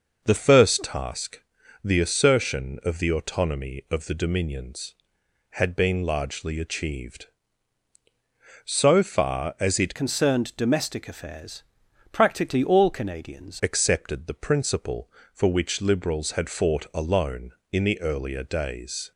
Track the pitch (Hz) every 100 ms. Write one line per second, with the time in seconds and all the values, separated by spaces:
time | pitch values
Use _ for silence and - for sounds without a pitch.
0 | _ _ - 107 - 135 107 - - 71
1 | 64 - - - _ _ - - 98 90
2 | 85 - 143 131 - 69 65 67 - 82
3 | 85 80 - - 85 71 67 65 _ 78
4 | - 80 85 90 80 69 64 - - _
5 | _ _ _ _ _ - 92 90 92 92
6 | 87 73 69 - 85 80 80 - 80 67
7 | 60 - - _ _ _ _ _ _ _
8 | _ _ _ _ - - - - 143 180
9 | 190 - 67 65 80 - 98 92 90 -
10 | 135 - 147 127 117 - 117 156 - 113
11 | - - 80 78 90 - _ _ _ _
12 | _ - 220 - 175 131 - 185 190 -
13 | 101 82 76 69 98 - 90 - - 87
14 | - 71 78 76 - 147 - 90 - 60
15 | - - - - 98 87 82 - 101 95
16 | 87 78 78 - 85 - 87 76 - 85
17 | 80 98 71 64 62 _ _ 95 101 104
18 | 82 71 67 65 65 82 69 60 60 -
19 | -